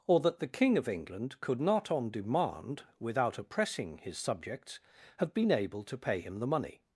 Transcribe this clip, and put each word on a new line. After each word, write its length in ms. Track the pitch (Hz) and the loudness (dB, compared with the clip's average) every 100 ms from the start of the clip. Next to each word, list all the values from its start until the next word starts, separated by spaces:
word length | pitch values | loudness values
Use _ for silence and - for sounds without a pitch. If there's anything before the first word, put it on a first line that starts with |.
| - | 6
or 120 | 170 | 6
that 200 | 165 - | 6 0
the 80 | 147 | -8
king 300 | - 262 202 | 2 4 4
of 120 | 120 | 2
England 500 | 90 80 92 127 - | -4 -6 -6 -8 -6
could 200 | - 123 | -2 0
not 300 | 160 214 - | 2 2 2
on 180 | 156 113 | -2 0
demand, 760 | 107 101 151 143 80 98 143 - _ | -4 0 0 0 -2 -10 -10 -12 _
without 380 | 117 117 117 - | -2 2 0 0
oppressing 640 | 101 - 208 - 92 78 | -6 -2 -2 -2 -6 -8
his 180 | - - | -10 -4
subjects, 640 | - 95 107 127 - - _ - - - | -2 -2 -4 -10 -12 -20 _ -20 -20 -4
have 160 | 170 | -2
been 180 | - 220 | 2 4
able 320 | 131 98 101 | 4 2 -4
to 140 | 104 127 | -8 -6
pay 220 | - 95 | -2 -2
him 180 | 90 98 | -2 -4
the 80 | 123 | 0
money? 340 | 156 90 - _ | 0 -2 -10 _